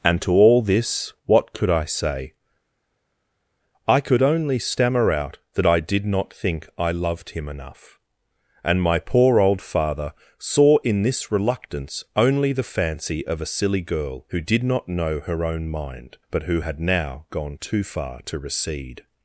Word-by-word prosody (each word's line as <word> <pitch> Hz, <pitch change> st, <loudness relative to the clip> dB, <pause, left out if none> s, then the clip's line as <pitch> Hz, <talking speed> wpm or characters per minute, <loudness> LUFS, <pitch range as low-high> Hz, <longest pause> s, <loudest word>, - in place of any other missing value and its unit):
And 85 Hz, +1 st, +3 dB
to 95 Hz, -, -1 dB
all 110 Hz, +6 st, +8 dB
this 110 Hz, +2 st, 0 dB
what -, -, +4 dB
could -, -, -1 dB
I 80 Hz, -3 st, +2 dB
say? 70 Hz, -4 st, -3 dB, 1.5 s
I 135 Hz, -, +6 dB
could 130 Hz, -2 st, +2 dB
only 145 Hz, -2 st, +2 dB
stammer 125 Hz, +1 st, +2 dB
out 75 Hz, -3 st, -3 dB, 0.2 s
that 95 Hz, -, +2 dB
I 85 Hz, -1 st, +5 dB
did 100 Hz, +5 st, -2 dB
not 100 Hz, -2 st, -2 dB
think 85 Hz, -7 st, -4 dB
I 85 Hz, 0 st, -1 dB
loved 85 Hz, -1 st, -4 dB
him 75 Hz, -3 st, -8 dB
enough; 70 Hz, -3 st, -15 dB, 0.6 s
and 85 Hz, +2 st, +2 dB
my 85 Hz, -1 st, +2 dB
poor 125 Hz, -2 st, +5 dB
old 95 Hz, 0 st, +3 dB
father 75 Hz, -5 st, -3 dB, 0.3 s
saw 145 Hz, +1 st, +6 dB
in 105 Hz, -7 st, 0 dB
this 125 Hz, +3 st, -1 dB
reluctance 105 Hz, -, -3 dB
only 140 Hz, +5 st, +3 dB
the 130 Hz, -1 st, -2 dB
fancy 80 Hz, -7 st, -4 dB
of -, -, -4 dB
a -, -, -5 dB
silly 100 Hz, -1 st, 0 dB
girl 75 Hz, -6 st, -5 dB
who 90 Hz, -, -3 dB
did 110 Hz, +9 st, +1 dB
not 130 Hz, 0 st, -1 dB
know 85 Hz, -4 st, -2 dB
her 85 Hz, +1 st, -4 dB
own 80 Hz, 0 st, -3 dB
mind, 70 Hz, -6 st, -9 dB
but -, -, -2 dB
who 85 Hz, -2 st, -1 dB
had 80 Hz, -2 st, -6 dB
now 80 Hz, -5 st, -1 dB
gone 75 Hz, -1 st, -6 dB
too 105 Hz, -2 st, -3 dB
far 65 Hz, -10 st, -8 dB
to -, -, -5 dB
recede. 70 Hz, -6 st, -5 dB
85 Hz, 170 wpm, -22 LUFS, 75-110 Hz, 1.5 s, all